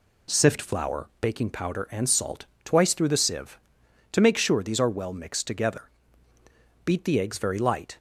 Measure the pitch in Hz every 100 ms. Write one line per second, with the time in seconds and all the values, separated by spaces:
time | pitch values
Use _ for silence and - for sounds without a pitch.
0 | _ _ - - 147 143 - 90 71 71
1 | - _ 113 110 110 - 90 90 - 107
2 | 127 - - - - _ - 160 180 -
3 | 156 143 - 80 67 - _ _ _ _
4 | _ - 226 226 - 139 95 113 123 98
5 | 92 92 80 - - 107 113 - - _
6 | _ _ _ _ - _ _ _ - 175
7 | - 131 101 - 101 98 123 90 - -